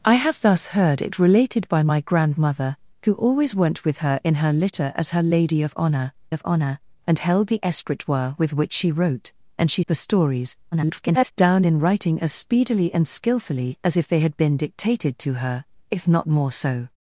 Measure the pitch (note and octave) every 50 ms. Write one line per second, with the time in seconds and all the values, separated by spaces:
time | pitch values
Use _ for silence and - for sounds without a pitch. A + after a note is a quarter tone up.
0 | - A3 A#3 B3 C4+ D#4 D#4 - - G#3+ F#3+ E3+ - - - G3+ F#3 D#3 C#3+ -
1 | - - - - F3+ F3+ F#3+ A3+ C4 B3+ - A#3 F3+ - F3 D#3 D#3 D3+ D3+ D3+
2 | C#3+ - F3 E3 D#3+ D3+ C#3+ D#3 D3+ D3 C#3+ C#3 C3+ C3 C#3+ _ - - - _
3 | - A3 G3+ - - A#3+ C4 C#4+ D4 C4 A3 F#3+ F3+ D#3 E3 - - D#3 D3 -
4 | D#3 C#3+ C3+ C3+ - E3 D#3 D3 D#3 D#3 D3 D3+ F3+ G3 - - D3 C3+ - -
5 | E3 - E3+ F3 E3+ E3 E3+ E3+ E3 D#3 D#3+ D3+ D3+ D3+ - - E3 D#3+ D3 C3+
6 | C3 C3+ _ - - - - C#3+ - - F3 D#3+ D3 C3+ C#3 - - - - _
7 | _ - E3 - - F3 F3 G3 G#3+ G3 A3+ G#3+ - F3+ E3 - - - C#3+ -
8 | - - C#3+ C3 B2+ C3 C#3+ - E3 D3 D3 C#3+ D3+ - - - - F3 D3+ D#3+
9 | F3+ E3+ C3 B2 _ - _ - - - _ - F3 D#3 - - F3 - E3 -
10 | - - A3 F#3+ E3 C#3+ C3 B2 B2 - - _ - - E3+ D#3+ D3+ D#3+ - -
11 | - F3 E3+ B3+ B3 - _ - F3+ F3+ F#3 F#3+ F#3 E3+ D#3+ D3+ D3+ F3 G3+ G3+
12 | - E3+ D#3+ - E3 D3+ - - - _ A#3+ A#3+ B3+ B3 A#3+ G3+ F3 E3+ - E3+
13 | D#3+ - - - - A#3 B3 A#3+ - - D3 B2+ B2 B2 - _ - F3+ D#3 F3
14 | D#3+ _ E3+ D#3+ D#3 D#3+ D3+ - D#3+ D3 D3 C3+ D3+ C#3+ _ - - A3 A#3+ A3
15 | - D3 B2+ - - C#3+ C3 B2 B2+ B2+ B2 B2+ C#3+ _ - - - _ - F3+
16 | - F3 E3 E3 - D#3+ D3+ D3+ C#3 C3+ - - - C#3 B2+ A#2+ A#2+ B2+ _ _
17 | _ _